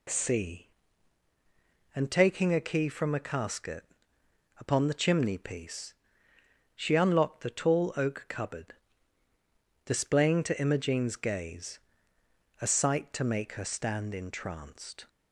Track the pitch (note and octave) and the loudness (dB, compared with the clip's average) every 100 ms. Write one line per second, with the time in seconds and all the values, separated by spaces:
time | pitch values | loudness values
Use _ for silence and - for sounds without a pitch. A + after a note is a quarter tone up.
0 | - - - A#2+ F2+ F2+ - _ _ _ | -4 -4 0 0 -2 -10 -18 _ _ _
1 | _ _ _ _ _ _ _ _ _ C#3 | _ _ _ _ _ _ _ _ _ -4
2 | C3+ F3 F#3+ - F#3 E3 - D#3+ D#3 - | 0 4 4 4 2 2 0 0 0 -2
3 | D3+ D3 - C#3+ G#2+ - - D#2+ _ _ | -2 -2 -2 -4 -2 -6 -8 -12 _ _
4 | _ _ _ _ _ _ - C#3 D3 D3 | _ _ _ _ _ _ 0 2 2 2
5 | - F3 A#2 F#2 - F2 E2 - - _ | 2 4 2 -2 -8 -12 -12 -14 -14 _
6 | _ _ _ _ _ _ _ - - D#3 | _ _ _ _ _ _ _ -8 2 4
7 | F#3 E3 D3+ - B2 - E3 E3+ F3 - | 6 4 4 0 -8 0 4 4 2 0
8 | C#3 C#3 - - A2 E2+ F2+ - _ _ | -2 -2 -10 -6 -6 -8 -14 -20 _ _
9 | _ _ _ _ _ _ _ _ - B2+ | _ _ _ _ _ _ _ _ -4 -4
10 | - C#3+ D3+ E3 D#3+ - C#3+ D3 C#3 C3 | 2 4 4 2 0 0 2 2 2 0
11 | A#2+ - A#2 G2 E2 E2+ - - _ _ | 0 -2 -4 -4 -6 -10 -14 -16 _ _
12 | _ _ _ _ _ _ A#2+ - C#3 C#3+ | _ _ _ _ _ _ -2 2 2 0
13 | - - C3 A2 G#2+ - F#2+ - A2+ G#2+ | -4 -2 0 0 -4 -8 -8 -4 -2 -2
14 | G#2 G2 F#2 - G2 E2 D2 - - - | -4 -6 -8 -8 -8 -10 -12 -16 -16 -16
15 | - _ _ | -20 _ _